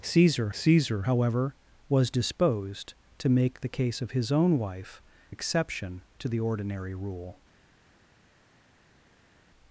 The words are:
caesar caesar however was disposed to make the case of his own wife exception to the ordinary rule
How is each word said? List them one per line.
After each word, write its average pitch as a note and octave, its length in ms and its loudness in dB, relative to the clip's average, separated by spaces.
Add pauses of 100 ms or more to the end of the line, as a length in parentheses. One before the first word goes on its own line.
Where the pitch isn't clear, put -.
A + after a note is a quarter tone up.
caesar D3+ 500 4
caesar C#3 460 2
however A#2+ 540 0 (340)
was C3 220 4
disposed A2 840 -2 (240)
to - 120 0
make B2+ 320 2
the B2+ 80 -6
case B2 320 -4
of A#2 100 -6
his A#2+ 200 -2
own D#3+ 260 4
wife G2 440 -6 (280)
exception - 760 -6 (160)
to - 80 -8
the A#2 120 -2
ordinary G2+ 560 -4
rule F#2 440 -10 (2250)